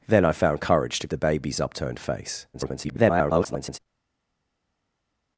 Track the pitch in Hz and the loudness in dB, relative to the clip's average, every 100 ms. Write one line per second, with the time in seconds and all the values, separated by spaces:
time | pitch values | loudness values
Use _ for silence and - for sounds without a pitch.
0 | - 107 85 80 87 73 - 82 62 - | 6 6 6 2 0 0 2 2 2 -6
1 | - 73 78 78 69 67 67 - 65 62 | -6 -2 0 0 -2 -4 -6 -4 -6 -6
2 | - 55 - - - 64 - 65 71 65 | -6 -6 -8 -14 -14 -10 -8 -8 -8 2
3 | 110 82 73 82 87 - 67 - _ _ | 4 4 2 0 0 -6 -8 -14 _ _
4 | _ _ _ _ _ _ _ _ _ _ | _ _ _ _ _ _ _ _ _ _
5 | _ _ _ | _ _ _